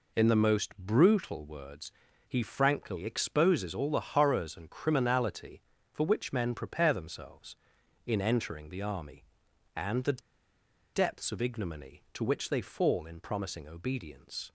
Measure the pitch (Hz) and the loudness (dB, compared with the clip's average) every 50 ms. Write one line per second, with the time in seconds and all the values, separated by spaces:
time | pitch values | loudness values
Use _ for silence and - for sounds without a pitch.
0 | _ _ _ 113 110 113 113 110 107 110 107 104 - - - - 90 90 107 123 | _ _ _ 4 6 6 6 6 6 6 4 4 2 -4 -8 -12 -4 2 6 8
1 | 165 202 220 190 - - 85 78 76 73 78 71 69 67 71 73 - - _ _ | 8 8 6 4 0 -4 -8 -8 -8 -10 -10 -10 -10 -12 -14 -14 -14 -16 _ _
2 | _ _ _ _ _ _ - 127 113 - - - 135 139 147 135 - - 98 85 | _ _ _ _ _ _ -4 -4 -4 -4 0 2 4 4 4 0 -4 -8 -8 -6
3 | 90 110 - - - - _ 147 165 185 180 117 95 82 85 98 135 151 151 117 | -6 -6 -4 -4 -6 0 _ 4 4 4 4 2 0 -4 -4 -4 -2 -2 -2 -2
4 | - - - 147 147 143 131 101 85 78 - - 82 - - - - 156 156 139 | -4 0 4 4 4 4 4 0 -2 -4 -8 -14 -16 -16 -16 -4 0 2 2 2
5 | 123 120 123 127 123 104 - - - - - - _ _ _ _ _ _ _ - | 2 2 2 2 0 0 -4 -6 -14 -14 -16 -16 _ _ _ _ _ _ _ -4
6 | 156 165 214 - - - - 127 120 123 120 - 120 - - - 170 160 127 95 | 2 2 2 0 0 -4 -2 0 0 0 -2 -4 -6 -6 -2 2 2 2 2 0
7 | 82 80 - - 73 69 71 71 - - - _ _ _ _ _ _ _ _ _ | -4 -8 -12 -12 -14 -14 -16 -20 -20 -20 -20 _ _ _ _ _ _ _ _ _
8 | _ 123 117 101 95 110 120 120 - - 80 78 76 78 90 95 101 104 101 87 | _ -2 -2 0 2 2 2 0 0 -4 -8 -10 -10 -10 -8 -6 -4 -4 -4 -6
9 | 76 71 71 - - _ _ _ _ _ _ _ _ _ _ 78 85 101 110 127 | -8 -10 -14 -18 -20 _ _ _ _ _ _ _ _ _ _ -6 -4 -2 -2 0
10 | 127 147 135 - _ _ _ _ _ _ _ _ _ _ _ _ _ _ _ - | 0 -2 -4 -4 _ _ _ _ _ _ _ _ _ _ _ _ _ _ _ 0
11 | 190 - - - - - 107 92 120 127 117 120 101 85 78 73 71 67 69 - | 0 0 -2 -8 -8 -8 -4 -2 -4 -4 -2 -4 -4 -4 -6 -8 -10 -14 -18 -20
12 | _ _ _ - 113 110 143 143 - - 143 127 117 - - - 185 156 113 90 | _ _ _ -4 0 0 0 -2 -2 -4 -4 -4 -4 -6 -4 0 2 2 2 0
13 | 78 82 85 104 - - 110 104 101 - - 80 73 76 85 85 - 127 135 123 | -4 -8 -14 -14 -6 -4 -4 -4 -4 -6 -8 -10 -12 -12 -14 -6 -4 -4 -4 -4
14 | - 76 69 67 - - - - - - | -6 -10 -14 -16 -18 -14 -12 -12 -12 -10